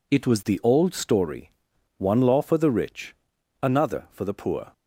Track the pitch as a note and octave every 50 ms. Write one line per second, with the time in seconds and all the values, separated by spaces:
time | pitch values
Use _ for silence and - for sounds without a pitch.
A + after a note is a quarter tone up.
0 | _ _ C#3 C3+ - C3 A#2+ G#2 - - G2 - - A#2 B2+ D3+ F3+ F#3 - -
1 | - - B2 G2 F2+ D#2 C#2 A#1+ - _ _ _ _ _ _ _ _ _ _ _
2 | F#2+ F#2+ G#2 A#2+ C3 B2 B2+ C#3+ D3+ - E3 D#3 D#3+ D#3 A#2+ G2 D2+ - _ -
3 | - - - _ _ _ _ _ _ _ _ _ - C3+ B2+ C#3 D#3 - - C2+
4 | - _ _ - G2 F#2+ G2 - - G2 D#2+ B1 G#1+ - _ _ _